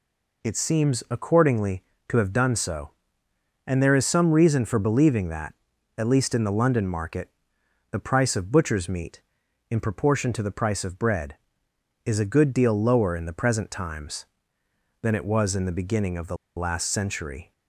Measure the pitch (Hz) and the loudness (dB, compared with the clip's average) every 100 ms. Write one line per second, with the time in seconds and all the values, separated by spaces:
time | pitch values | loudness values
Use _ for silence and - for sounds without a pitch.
0 | _ _ _ _ 117 - - 160 147 120 | _ _ _ _ -8 -6 -2 2 2 0
1 | - 151 - 165 151 117 101 92 _ _ | -4 -8 4 6 6 2 -2 -4 _ _
2 | - 120 95 110 127 113 - 78 73 _ | -2 0 2 0 0 0 -4 -8 -10 _
3 | _ _ _ _ _ _ - 131 135 139 | _ _ _ _ _ _ -2 2 4 4
4 | - 175 170 156 170 143 113 113 104 117 | 2 2 4 6 6 4 0 0 0 4
5 | 156 117 90 80 78 _ _ _ _ - | 4 4 -2 -6 -10 _ _ _ _ -4
6 | 113 135 123 120 107 104 127 120 95 85 | 2 2 2 0 0 2 2 2 -2 -4
7 | 82 92 - _ _ _ _ _ _ 107 | -6 -8 -10 _ _ _ _ _ _ -10
8 | - 131 131 - 92 143 - 104 87 92 | 0 0 2 -2 2 2 2 -2 -2 -6
9 | 82 - _ _ _ _ _ 117 113 95 | -8 -14 _ _ _ _ _ -4 -4 -2
10 | 147 139 127 113 101 - 110 98 95 90 | 0 0 -2 -4 -6 -2 -2 -2 -6 -2
11 | 117 95 71 - _ _ _ _ _ _ | -2 -2 -6 -14 _ _ _ _ _ _
12 | - 107 101 143 151 127 123 104 113 123 | -4 -2 2 4 4 4 2 2 2 2
13 | 98 85 82 82 123 110 95 - 87 78 | 2 -2 -6 -2 -2 -2 -4 -8 -8 -8
14 | 73 - - _ _ _ _ _ _ _ | -10 -14 -16 _ _ _ _ _ _ _
15 | 113 104 87 110 101 98 92 87 90 110 | -2 -2 0 0 0 -2 -2 -4 -2 -2
16 | 98 87 82 90 _ - 87 85 - 110 | -2 -4 -8 -10 _ -8 -4 -4 -4 -4
17 | 98 - 78 71 - _ | -4 -6 -10 -12 -18 _